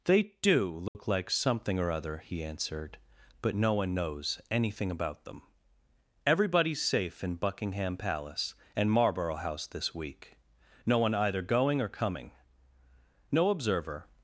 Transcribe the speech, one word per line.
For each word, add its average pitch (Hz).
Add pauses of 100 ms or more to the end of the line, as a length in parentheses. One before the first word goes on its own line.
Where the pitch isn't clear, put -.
"They 202
do 120
look 85
like 95
something 113
or 87
other," 80
he 82
answered, 78 (420)
"but 107
no 107
one 95
knows 78 (100)
anything 107
about 82
them. - (840)
Everybody's 165
safe 95
in 90
Buckingham 95
Palace 76 (220)
and 104
Marlborough 87
House 78
this -
week. - (480)
No 120
one 110
either 101
going 131
or 104
coming." 85 (1000)
No 170
observer 92 (160)